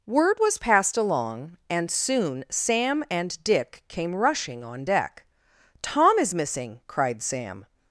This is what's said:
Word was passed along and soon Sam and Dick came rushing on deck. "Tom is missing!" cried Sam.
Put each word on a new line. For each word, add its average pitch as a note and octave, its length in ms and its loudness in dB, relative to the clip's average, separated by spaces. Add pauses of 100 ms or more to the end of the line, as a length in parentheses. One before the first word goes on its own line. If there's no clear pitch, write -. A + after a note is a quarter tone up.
Word D#4 320 4
was G#4+ 180 2
passed G3+ 400 2
along D3 600 -2 (120)
and E3+ 220 -2
soon E3+ 580 0
Sam B3+ 600 0
and F3 320 -4
Dick E3+ 440 0
came E3+ 280 -4
rushing F#3+ 480 -2
on A#2+ 220 -10
deck. D3+ 420 -2 (560)
"Tom F4+ 380 4
is F3+ 160 0
missing!" B2 520 -6
cried B2 360 -2
Sam. G#2 440 -8 (240)